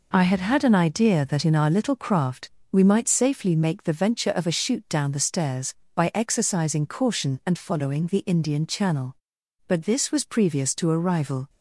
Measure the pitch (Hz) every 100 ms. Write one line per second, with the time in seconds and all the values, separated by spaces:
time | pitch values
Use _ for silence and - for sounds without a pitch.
0 | _ 190 180 190 185 285 285 196 170 156
1 | 226 170 135 147 160 156 151 185 247 269
2 | - 190 131 123 - - - 190 190 214
3 | - - 254 277 196 160 160 185 - 156
4 | 196 233 214 180 170 156 - 254 _ 156
5 | 143 143 - - 147 127 131 - _ -
6 | 170 208 226 - 208 180 156 151 151 -
7 | 254 - 143 131 - 175 - 165 139 143
8 | 170 196 - 170 151 147 160 - 196 147
9 | 127 - _ _ _ _ - 175 160 254
10 | - 302 - - 190 143 135 - 165 165
11 | 180 175 135 135 135 _